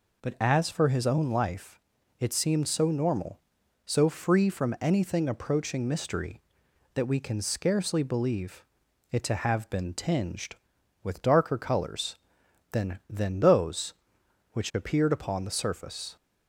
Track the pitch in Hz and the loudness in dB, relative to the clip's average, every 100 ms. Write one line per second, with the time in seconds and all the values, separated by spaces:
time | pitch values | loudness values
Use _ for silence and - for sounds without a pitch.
0 | _ _ 127 - 117 147 160 - 147 127 | _ _ -10 0 4 4 2 2 2 4
1 | 123 131 147 117 101 95 - - _ _ | 2 2 0 0 0 -4 -12 -20 _ _
2 | _ _ 120 - 160 156 143 - 160 151 | _ _ -4 -2 0 0 0 0 0 2
3 | 165 127 85 - _ _ _ _ - - | 0 0 -4 -12 _ _ _ _ -2 4
4 | 156 - - 185 196 - 127 113 139 196 | 4 2 4 4 4 0 -2 0 2 2
5 | 180 170 151 113 - 147 - 135 120 160 | 2 0 0 -4 -2 -2 -2 -4 -2 -4
6 | - 90 80 - _ _ _ _ _ - | -4 -6 -6 -10 _ _ _ _ _ -4
7 | 123 135 - 107 - - 170 202 185 165 | -2 -2 -2 -4 -4 -2 0 0 0 -2
8 | 135 123 127 107 90 - _ _ _ _ | 0 0 0 -2 -4 -12 _ _ _ _
9 | _ 120 - 107 120 113 110 95 90 87 | _ -2 0 0 2 2 0 -4 -4 -4
10 | - 160 90 - - - _ _ _ _ | -2 0 -2 -6 -12 -16 _ _ _ _
11 | 98 - 127 151 - 127 - 117 82 - | -8 -2 4 4 4 -6 0 -2 -2 -8
12 | - - _ _ _ _ _ 117 98 90 | -10 -10 _ _ _ _ _ -2 -2 -6
13 | - 104 101 92 170 135 82 87 - - | -10 -4 -2 4 6 6 2 -6 -10 -14
14 | _ _ _ _ _ 120 - 104 - 151 | _ _ _ _ _ -6 -4 -6 -2 2
15 | 151 151 - 95 95 - 113 - - - | 2 0 -2 -4 -4 -4 -4 -4 -10 -12
16 | - - _ _ | -14 -16 _ _